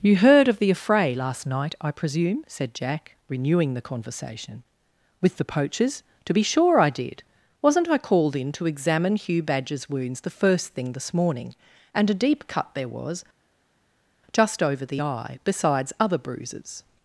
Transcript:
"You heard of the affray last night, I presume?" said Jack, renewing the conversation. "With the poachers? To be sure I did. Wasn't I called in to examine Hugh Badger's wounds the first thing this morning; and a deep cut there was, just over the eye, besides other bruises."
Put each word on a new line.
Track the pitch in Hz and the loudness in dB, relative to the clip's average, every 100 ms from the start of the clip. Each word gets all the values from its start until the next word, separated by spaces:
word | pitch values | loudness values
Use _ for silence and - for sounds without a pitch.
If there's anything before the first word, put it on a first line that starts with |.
"You | 202 196 | 6 6
heard | 240 285 262 | 8 8 6
of | 208 | 2
the | 202 | 2
affray | 185 - 214 160 | 0 2 2 2
last | 123 131 127 | -2 -4 -4
night, | 139 131 147 - | -4 -2 -4 -6
I | 151 | -8
presume?" | - 160 151 170 254 - | -4 -4 0 0 -2 -8
said | - 127 | -8 -8
Jack, | - 127 151 - _ _ | -4 -6 -6 -8 _ _
renewing | 131 135 175 147 | -4 0 2 0
the | 123 | -2
conversation. | - 123 113 - 123 113 - 113 _ _ _ _ _ _ | -6 -10 -8 -12 -12 -12 -14 -16 _ _ _ _ _ _
"With | 180 - | 0 0
the | |
poachers? | 151 151 143 - 247 - _ _ | -4 -2 -4 -2 -2 -2 _ _
To | - | -2
be | 180 | 0
sure | 208 - 349 311 | 2 2 4 6
I | 147 | 4
did. | 135 123 - _ _ _ _ | 0 -10 -12 _ _ _ _
Wasn't | 285 320 339 | 2 4 2
I | 294 | -2
called | - 185 151 | 2 2 2
in | 139 131 | 0 -4
to | 147 | -4
examine | 165 143 151 160 180 | -4 -2 0 2 2
Hugh | 208 - 170 | 0 0 -2
Badger's | 156 135 123 143 - | 0 -2 -2 -8 -6
wounds | 139 127 127 | -6 -4 -6
the | - | -10
first | - 196 180 - | 0 2 2 -2
thing | - 127 | -8 -8
this | 127 - | -8 -4
morning; | 170 175 123 123 - _ _ _ | 0 0 -2 -10 -16 _ _ _
and | - 208 | 0 0
a | |
deep | 190 254 294 - | 2 0 0 -4
cut | 170 - | -6 -6
there | 143 127 | -8 -8
was, | 117 131 170 - _ _ _ _ _ _ _ _ _ _ | -8 -8 -10 -12 _ _ _ _ _ _ _ _ _ _
just | - 214 - | 2 2 2
over | 156 135 131 | -2 -2 -6
the | 139 | -4
eye, | 147 123 120 127 | -4 -4 -8 -4
besides | - 190 160 135 131 - | -4 0 2 2 -2 -2
other | 214 165 | 0 0
bruises." | 131 120 123 - - - _ _ | -4 -10 -10 -14 -16 -20 _ _